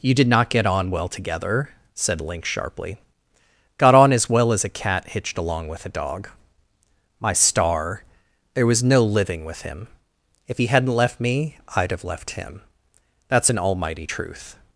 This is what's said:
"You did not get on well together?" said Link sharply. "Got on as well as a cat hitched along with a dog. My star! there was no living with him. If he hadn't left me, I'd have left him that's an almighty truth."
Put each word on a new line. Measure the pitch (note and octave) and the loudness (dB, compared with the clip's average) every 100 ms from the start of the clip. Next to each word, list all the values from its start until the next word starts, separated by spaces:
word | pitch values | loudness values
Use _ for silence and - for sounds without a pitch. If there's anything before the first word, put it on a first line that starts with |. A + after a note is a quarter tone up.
"You | C3 | 2
did | C3 B2 | 4 6
not | A#2 A#2 | 4 4
get | A#2 | 2
on | G2+ F#2+ F#2 | 2 0 -2
well | F2 F2 | -4 -4
together?" | - F#2+ E2 F2 A#2 C#3+ _ _ | -8 -8 -6 -4 -4 -4 _ _
said | - - E2 | -6 -4 -4
Link | D#2+ F#2 | -6 -8
sharply. | - - - - - G2+ _ _ _ _ _ _ _ - | -8 -8 -8 -10 -12 -12 _ _ _ _ _ _ _ 4
"Got | C3+ | 8
on | C3 C#3 | 8 8
as | B2 - | 4 2
well | A#2 A#2 | 2 2
as | G#2+ | 0
a | G2+ | -2
cat | - G#2+ F#2 - | -4 -2 -2 -4
hitched | G#2+ - - | -8 -6 -6
along | E2+ E2 D#2 | -4 -4 -8
with | D#2 | -10
a | - | -10
dog. | E2+ C#2+ F2 - - _ _ _ _ _ _ _ _ | -8 -8 -8 -12 -20 _ _ _ _ _ _ _ _
My | A2 | -2
star! | F#2 - - E2+ E2 D#2+ F#2+ - _ _ _ _ | 2 2 2 0 0 -4 -10 -14 _ _ _ _
there | - | 0
was | A#2+ A#2 | 2 2
no | B2 C3 | 4 4
living | A2 G#2 F#2+ E2 | 4 0 -2 -6
with | D#2+ D#2+ | -10 -12
him. | - D2 A#2 - _ _ _ _ - | -12 -12 -16 -20 _ _ _ _ -10
If | A#2+ | -4
he | |
hadn't | A#2 C3+ C3 | 2 2 2
left | A#2 A#2+ - | 2 0 0
me, | A#2+ C3 D3+ - - | -2 -2 -4 -10 -6
I'd | - F#2 | -4 -2
have | F2+ | -4
left | F2 E2 - | -6 -8 -8
him | - F2+ F#2+ _ _ _ _ _ _ _ | -10 -12 -14 _ _ _ _ _ _ _
that's | B2 - | 2 2
an | G#2+ | 2
almighty | F#2+ F#2 E2 D#2 | 0 -2 -4 -6
truth." | D#2+ - E2 D#2+ - - _ | -10 -8 -10 -12 -18 -20 _